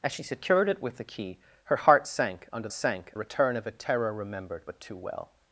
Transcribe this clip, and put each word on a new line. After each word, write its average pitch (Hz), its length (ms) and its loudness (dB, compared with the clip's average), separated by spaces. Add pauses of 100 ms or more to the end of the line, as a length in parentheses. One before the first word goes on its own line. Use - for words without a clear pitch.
As 143 80 0
she - 120 -10
secured 185 440 2
it 196 140 -2
with 120 160 -6
the 113 60 -10
key, 95 360 -10 (260)
her 147 100 4
heart 143 320 8
sank 101 440 -4
under 110 220 -6
sank 98 440 -2
return 123 400 0
of 110 100 -4
a 107 60 -6
terror 117 420 -2
remembered 95 520 -8
but - 140 -14
too - 160 -12
well. - 360 -10 (200)